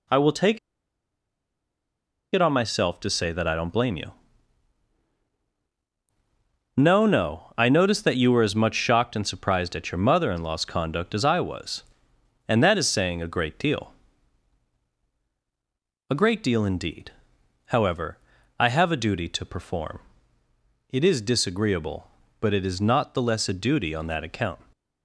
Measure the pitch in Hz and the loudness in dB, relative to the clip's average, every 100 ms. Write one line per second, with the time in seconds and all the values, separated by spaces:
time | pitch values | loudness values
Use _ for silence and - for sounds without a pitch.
0 | _ 135 147 147 190 220 _ _ _ _ | _ 4 4 4 0 0 _ _ _ _
1 | _ _ _ _ _ _ _ _ _ _ | _ _ _ _ _ _ _ _ _ _
2 | _ _ _ 190 170 135 113 - 90 - | _ _ _ 0 2 2 0 0 0 0
3 | 104 - 85 82 82 80 85 107 123 80 | -4 -2 -2 -2 -2 -2 -2 -2 -2 -4
4 | 98 - _ _ _ _ _ _ _ _ | -10 -16 _ _ _ _ _ _ _ _
5 | _ _ _ _ _ _ _ _ _ _ | _ _ _ _ _ _ _ _ _ _
6 | _ _ _ _ _ _ _ - 151 196 | _ _ _ _ _ _ _ 2 4 6
7 | 220 143 80 80 - - 117 147 196 208 | 4 2 0 -6 -10 0 4 4 4 2
8 | - 127 123 120 110 107 110 - - 117 | 0 2 4 4 2 2 0 0 2 2
9 | 123 110 101 95 - 92 87 82 - 85 | 2 -4 -6 -6 -2 -2 -2 -8 -8 -2
10 | 107 175 151 87 80 80 - 92 82 82 | 2 2 0 -4 -4 -6 -4 -4 -4 -4
11 | 87 107 139 175 95 64 - - _ _ | -4 -2 0 -2 -4 -10 -12 -14 _ _
12 | _ _ _ _ - 110 165 208 135 - | _ _ _ _ 0 4 4 2 0 0
13 | 90 85 85 90 78 - 147 123 - _ | -2 -2 -4 -4 -4 -4 -4 -4 -8 _
14 | _ _ _ _ _ _ _ _ _ _ | _ _ _ _ _ _ _ _ _ _
15 | _ _ _ _ _ _ _ _ _ _ | _ _ _ _ _ _ _ _ _ _
16 | _ 139 214 220 135 117 101 90 85 - | _ 0 0 0 0 2 0 -2 -4 -8
17 | - _ _ _ _ _ _ 120 98 85 | -18 _ _ _ _ _ _ 0 2 -2
18 | 80 - _ _ _ - 117 135 180 151 | -8 -10 _ _ _ 0 0 2 0 0
19 | 110 92 85 - 87 87 - 87 78 - | -2 -2 -4 -8 -10 -12 -8 -8 -8 -12
20 | - _ _ _ _ _ _ _ _ 131 | -18 _ _ _ _ _ _ _ _ 0
21 | 180 143 104 120 - 92 107 90 78 73 | 2 0 0 0 0 -2 0 0 -2 -10
22 | - _ _ _ 107 101 95 90 104 135 | -16 _ _ _ 0 0 -2 -2 0 0
23 | 131 - 120 110 - 92 113 151 82 78 | 0 -2 -2 -2 -4 -2 -2 0 -2 -6
24 | 80 78 80 - 107 - - _ _ _ | -4 -6 -8 -6 -6 -6 -20 _ _ _